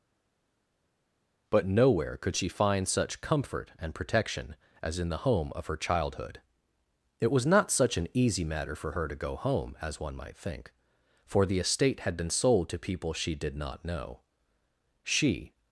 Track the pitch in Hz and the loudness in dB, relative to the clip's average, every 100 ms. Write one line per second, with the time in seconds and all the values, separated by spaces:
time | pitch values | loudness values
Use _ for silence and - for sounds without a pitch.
0 | _ _ _ _ _ _ _ _ _ _ | _ _ _ _ _ _ _ _ _ _
1 | _ _ _ _ _ 107 95 98 135 92 | _ _ _ _ _ 2 4 6 6 4
2 | 64 60 98 - 92 - 104 98 95 - | 0 -4 -4 -2 -4 2 2 4 2 0
3 | - - - 156 127 65 - - 82 - | -2 -6 0 0 0 -8 -10 -10 -10 -8
4 | - 113 - - 62 73 _ _ - 82 | 0 0 0 -6 -10 -16 _ _ -6 -2
5 | 87 80 135 104 71 - - 78 - 87 | -4 -2 0 0 0 -6 -8 -6 0 0
6 | 73 - 52 - _ _ _ _ _ _ | 0 -6 -12 -14 _ _ _ _ _ _
7 | _ _ 123 135 131 196 190 - 123 - | _ _ 2 2 6 4 4 2 2 2
8 | 85 127 123 101 80 78 71 76 80 85 | 0 2 2 2 -2 -4 -4 -6 -6 -4
9 | 76 76 69 67 131 120 62 - 80 73 | -4 -4 -6 -4 -2 -2 -4 -8 -8 -6
10 | 76 67 60 - 98 73 - _ _ _ | -8 -8 -12 -10 -8 -8 -14 _ _ _
11 | _ _ _ 101 95 92 85 - 139 110 | _ _ _ 2 4 2 0 2 2 2
12 | - 85 85 - 131 110 80 - - 90 | -4 -2 -2 2 4 4 2 -4 -4 -4
13 | 82 78 - 76 76 69 71 - 85 85 | -4 -4 -4 -2 -4 -4 -8 -6 -6 -6
14 | 57 62 _ _ _ _ _ _ _ _ | -8 -14 _ _ _ _ _ _ _ _
15 | - - 147 71 82 _ _ | -2 2 4 2 -6 _ _